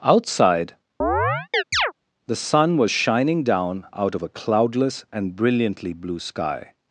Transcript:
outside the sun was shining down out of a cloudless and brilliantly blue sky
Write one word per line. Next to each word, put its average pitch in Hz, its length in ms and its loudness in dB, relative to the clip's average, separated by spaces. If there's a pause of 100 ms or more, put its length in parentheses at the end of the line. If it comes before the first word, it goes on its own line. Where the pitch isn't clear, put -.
outside 101 680 4 (1500)
the 117 100 -4
sun 156 440 2
was 107 120 4
shining 139 540 0
down 95 480 0
out 98 240 -2
of 87 80 -4
a 82 80 -6
cloudless 120 800 0
and 95 240 -6
brilliantly 110 580 0
blue 87 260 -8
sky 76 540 -8 (160)